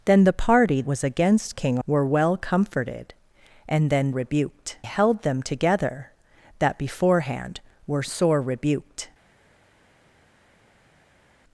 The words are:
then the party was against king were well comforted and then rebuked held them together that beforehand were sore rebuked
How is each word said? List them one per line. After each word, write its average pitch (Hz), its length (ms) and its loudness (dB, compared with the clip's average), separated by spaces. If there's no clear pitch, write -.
then 196 180 6
the 185 100 6
party 226 520 4
was 139 200 -4
against 180 520 0
king 127 300 0
were 143 180 2
well 151 320 2
comforted 151 760 -4
and 156 220 0
then 139 220 0
rebuked 131 720 -4
held 214 420 0
them 131 200 -2
together 151 640 -2
that - 200 -2
beforehand 135 800 -2
were 143 160 -4
sore 156 380 0
rebuked 131 680 -4